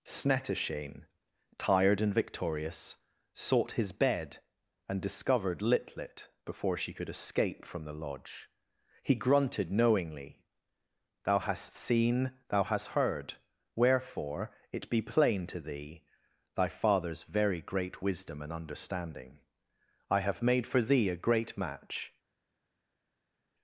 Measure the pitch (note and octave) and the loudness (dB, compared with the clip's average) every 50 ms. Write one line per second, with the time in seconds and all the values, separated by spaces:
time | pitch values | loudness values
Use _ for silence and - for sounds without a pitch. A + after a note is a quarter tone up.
0 | _ - - - - C#3 C3+ B2 - - F#2+ - - - D#2 D2 D2 C#2+ - - | _ 0 0 2 4 2 2 2 2 -2 -2 -2 -2 -4 -4 -4 -6 -8 -10 -14
1 | - _ _ _ _ _ _ _ _ _ _ - - - G2 F#2 F#2+ G2 G#2 G2 | -18 _ _ _ _ _ _ _ _ _ _ -4 2 4 4 6 6 6 4 4
2 | G#2+ G#2 G2 A2+ A2 - - - F#2 E2 D#2 D2+ D#2 D#2+ - - - - - _ | 2 2 2 0 -2 -2 -4 -4 -2 -2 -2 -2 -4 -2 -2 0 0 -2 -2 _
3 | _ _ _ _ _ _ _ - - - C3+ B2 A2 - - - G#2+ F#2+ F#2 _ | _ _ _ _ _ _ _ 0 2 4 4 4 2 0 -2 -2 -2 -2 0 _
4 | C#3 C3 A2 F2 E2 D2 - - _ _ _ _ _ _ _ _ _ - G2+ F#2+ | 0 0 0 -2 -6 -10 -12 -20 _ _ _ _ _ _ _ _ _ -6 -4 -2
5 | F#2+ F#2+ - - - - C3 A#2 F#2+ F#2+ F2 D#2 G#2 A2+ B2 A#2 - - - - | 0 0 0 2 2 2 0 2 2 -2 -2 0 2 2 2 2 0 -8 -12 -12
6 | D2 - _ - - - _ _ _ - - - - F#2+ F2+ F2 - - F2+ - | -12 -10 _ -14 -14 -14 _ _ _ -12 -8 -4 -2 -2 -2 -2 -4 -8 -6 -8
7 | F2 E2 E2+ - - - - - A2+ F#2 - - - - - E2 D#2 D2+ D2+ D2+ | -8 -4 0 0 0 2 2 0 0 0 -2 -8 -14 -10 -10 -8 -8 -8 -8 -8
8 | D#2+ D2 C#2 C2+ - - - - - _ _ _ _ _ _ _ _ _ _ _ | -6 -8 -8 -8 -10 -14 -16 -16 -16 _ _ _ _ _ _ _ _ _ _ _
9 | _ - C3 A2+ - B2 C#3 C#3+ C#3+ B2+ - - F#2+ E2 F#2+ G#2+ A#2 A#2 A2 G2 | _ 0 0 0 4 4 4 4 4 2 0 -2 0 0 2 4 4 4 4 2
10 | F2 D#2+ D#2 C#2+ C#2 D2 - _ _ _ _ _ _ _ _ _ _ _ _ _ | 0 -4 -8 -10 -12 -14 -16 _ _ _ _ _ _ _ _ _ _ _ _ _
11 | _ _ _ _ _ G2+ G2+ G2 - G#2+ F#2 - - - - - - - A#2+ A#2 | _ _ _ _ _ 2 2 2 2 0 0 0 0 2 2 2 2 4 4 4
12 | A#2 A#2+ A#2+ B2+ C3 B2+ - _ _ _ G#2 G2+ F#2+ - G#2+ G#2 - - - D3 | 4 2 2 0 -2 -2 -6 _ _ _ 0 0 2 2 0 0 0 0 0 0
13 | C3+ A2 E2+ D2 D2 - - _ _ _ _ _ _ _ _ A2+ A#2+ B2+ C3 B2+ | 0 0 -2 -4 -8 -10 -14 _ _ _ _ _ _ _ _ 2 4 4 4 2
14 | B2+ - - F2 D2+ D2 D2 E2+ G#2 - - _ _ _ - A2 - _ A#2+ A2+ | 0 -4 -8 -6 -6 -4 -4 -4 -6 -6 -8 _ _ _ -8 -8 -4 _ -2 -2
15 | A2 - - D#3 D3+ B2+ G#2+ F#2+ F2+ - - F2 C#2+ D2+ D2 D2 D2 D2 E2 D#2+ | -2 2 2 4 4 4 2 -2 -4 -6 -8 -8 -8 -6 -8 -8 -8 -12 -14 -18
16 | _ _ _ _ _ _ _ _ _ _ _ - F#2 F2 - - - A2 G2+ F#2 | _ _ _ _ _ _ _ _ _ _ _ 0 0 0 0 0 2 4 4 4
17 | E2 E2+ E2 - - - E2 G#2 G#2+ G#2 F#2 E2 D#2+ - - F#2+ F#2 F2+ - - | 2 -2 -4 -4 -8 -2 0 2 2 2 0 -2 -6 -2 -2 -2 -2 -2 -6 -2
18 | F#2+ G2 F#2 E2+ - - D2+ D2 D2+ D2 E2 E2 E2 D2+ D2+ - - - G2 F2+ | -2 -2 -2 -2 -4 -8 -8 -8 -8 -6 -6 -8 -6 -6 -4 -4 -2 -2 -2 -4
19 | F2 E2 D2 C#2 B1+ B1+ C#2+ - _ _ _ _ _ _ _ _ _ _ _ _ | -4 -6 -10 -12 -14 -16 -18 -20 _ _ _ _ _ _ _ _ _ _ _ _
20 | _ _ G2 G2+ F2+ G2 F#2+ - A#2+ B2 B2 B2+ A#2 - - B2+ A2+ A2+ C#3 C3 | _ _ 0 2 2 0 -2 0 2 2 2 2 0 2 0 0 4 4 4 4
21 | G#2+ F#2+ F2 F2 - A#2 A#2 A2+ A#2 - - - F#2+ D#2 C#2+ - - _ - - | 4 2 -2 0 0 2 2 2 0 -4 -4 -4 -4 -4 -4 -10 -12 _ -10 -10
22 | - - _ _ _ _ _ _ _ _ _ _ _ _ _ _ _ _ _ _ | -10 -12 _ _ _ _ _ _ _ _ _ _ _ _ _ _ _ _ _ _
23 | _ _ _ _ _ _ _ _ _ _ _ _ | _ _ _ _ _ _ _ _ _ _ _ _